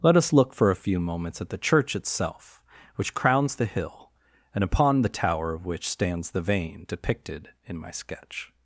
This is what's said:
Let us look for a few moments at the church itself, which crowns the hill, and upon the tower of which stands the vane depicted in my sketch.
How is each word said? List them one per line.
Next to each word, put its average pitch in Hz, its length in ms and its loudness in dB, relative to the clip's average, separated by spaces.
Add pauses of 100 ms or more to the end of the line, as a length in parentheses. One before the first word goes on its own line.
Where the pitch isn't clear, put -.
Let 170 140 6
us 165 160 2
look 131 220 6
for 101 160 4
a 90 40 2
few 92 240 -2
moments 85 420 -6
at - 80 -10
the - 100 -8
church - 360 0
itself, - 680 -6 (320)
which - 180 -4
crowns 135 440 2
the 117 100 0
hill, - 420 -8 (440)
and 101 100 0
upon 139 400 4
the 107 60 2
tower 82 440 -2
of 85 140 -8
which 85 200 -4
stands 87 440 -4
the 92 100 -2
vane 85 460 -4
depicted - 640 -8 (180)
in - 100 -8
my - 140 -12
sketch. - 600 -14 (140)